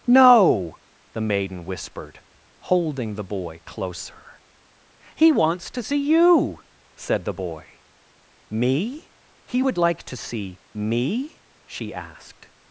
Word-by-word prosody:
"No," 240 - +7 0.3
the 110 - -4
maiden 100 -4 -2
whispered, 95 +2 -9 0.4
holding 150 -11 -1
the 105 -2 -8
boy 85 -5 -6
closer. 90 -2 -9 0.7
"He 320 +1 +6
wants 170 - +1
to 245 - -6
see 285 +3 -1
you," 320 - +5 0.3
said - - -2
the - - -4
boy, 85 -4 -9 0.7
"Me? 135 - -2 0.3
he 250 +1 -1
would 260 -7 0
like 170 -2 +2
to 130 - -10
see 100 -6 -7
me?" 125 - -2 0.2
she - - -8
asked. - - -14
130 Hz, 120 wpm, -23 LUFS, -, 0.7 s, No